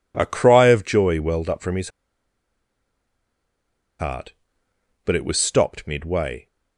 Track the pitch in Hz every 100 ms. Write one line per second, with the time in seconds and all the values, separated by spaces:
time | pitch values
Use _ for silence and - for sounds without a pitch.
0 | _ - 82 - 123 123 123 117 - 107
1 | 95 82 78 82 82 80 90 92 90 _
2 | _ _ _ _ _ _ _ _ _ _
3 | _ _ _ _ _ _ _ _ _ _
4 | 78 64 - _ _ _ _ _ _ _
5 | - 85 80 - - - 82 - - 73
6 | 80 87 71 62 _ _ _